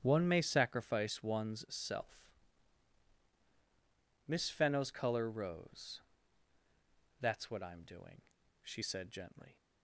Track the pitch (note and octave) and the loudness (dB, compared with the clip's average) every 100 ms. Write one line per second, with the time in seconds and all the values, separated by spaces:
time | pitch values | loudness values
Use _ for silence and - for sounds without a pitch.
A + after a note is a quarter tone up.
0 | B2+ D3+ F3 F3 - D3 A#2+ B2 - A2+ | 6 6 6 4 6 4 4 2 0 0
1 | G#2+ - A2 A2 A2 A2 - - - - | 0 -2 0 0 0 -6 -8 -8 -4 -4
2 | - - - _ - _ _ _ _ _ | -6 -14 -20 _ -20 _ _ _ _ _
3 | _ _ _ _ _ _ _ _ _ _ | _ _ _ _ _ _ _ _ _ _
4 | _ _ - E3 - - D3+ C#3 C3+ - | _ _ -4 -2 -2 2 4 4 0 0
5 | B2+ A#2+ A2+ A2 F#2+ E2 - - - - | 0 2 0 -2 -4 -6 -12 -14 -14 -14
6 | _ _ _ _ _ _ _ _ _ _ | _ _ _ _ _ _ _ _ _ _
7 | _ _ A#2+ G#2+ - G#2+ F2+ F2 E2 F2 | _ _ -2 -2 -6 -8 -8 -12 -14 -14
8 | F2 F2 - _ _ _ - - G#2+ F#2+ | -16 -18 -20 _ _ _ -12 -6 -4 -4
9 | F#2 G2 F2+ - - - _ _ | -6 -10 -12 -14 -20 -20 _ _